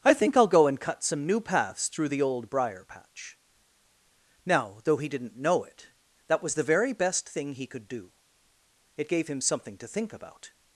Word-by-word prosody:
"I 285 - +9
think 285 -1 +1
I'll 240 -3 +9
go 165 -5 +8
and 135 -1 -1
cut 165 - -6
some 150 -2 -1
new 205 +4 +2
paths 220 - 0
through 155 -3 -3
the 140 0 -2
Old 125 -5 -1
Briar 120 -8 -2
patch." - - -17 1.1
Now, 100 +1 +1
though 155 +3 +3
he 150 - -5
didn't 130 -6 -9
know 160 +7 +2
it, - - -22 0.4
that 160 - +2
was 160 -3 -2
the 155 - 0
very 195 - +3
best 185 -3 0
thing 145 -3 -6
he 135 -1 -10
could 125 -6 -14
do. 105 -7 -12 0.9
It 150 0 -5
gave 165 -2 0
him 140 -3 -6
something 100 - -1
to 115 - -14
think 215 - -5
about. - - -17
150 Hz, 200 wpm, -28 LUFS, 130-170 Hz, 1.1 s, I